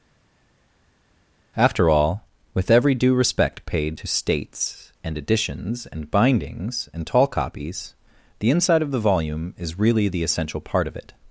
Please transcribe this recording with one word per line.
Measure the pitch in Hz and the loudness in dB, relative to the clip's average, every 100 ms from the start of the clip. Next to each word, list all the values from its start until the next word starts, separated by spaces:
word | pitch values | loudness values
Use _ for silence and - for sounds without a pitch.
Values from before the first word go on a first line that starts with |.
| _ _ _ _ _ _ _ _ _ _ _ _ _ _ _ - | _ _ _ _ _ _ _ _ _ _ _ _ _ _ _ 0
After | 120 - 85 | 0 4 4
all, | 76 76 95 _ _ _ | 4 2 -2 _ _ _
with | 95 92 | -4 4
every | 120 143 | 4 4
due | 127 127 | 2 2
respect | 127 123 - 76 - | 2 0 2 0 -2
paid | - 85 76 78 | -6 -2 -2 -6
to | - | -6
"states" | - - 78 - - 92 - - _ | -4 -2 -2 -4 -8 -10 -10 -20 _
and | 80 76 | -8 -6
editions | 73 110 - 69 92 120 - | -2 -2 0 -6 -6 -8 -8
and | 80 76 | -10 -2
bindings | 101 123 226 71 - 101 - - | 2 2 2 -2 -8 -8 -8 -10
and | 85 80 | -8 0
tall | 127 139 | 2 2
copies, | - 65 - 73 - - _ _ _ _ _ | 0 -4 -6 -8 -10 -14 _ _ _ _ _
the | 110 | 0
inside | 165 - 165 | 2 4 2
of | 151 | 2
the | 131 | 0
volume | 104 90 78 78 87 - | 2 2 0 -4 -6 -6
is | 85 85 | -8 0
really | 110 110 101 | 2 4 2
the | 87 | 0
essential | 82 - 78 - | -2 -2 -4 -6
part | - 95 80 | -2 -2 -2
of | - | -6
it. | - - - | -16 -20 -20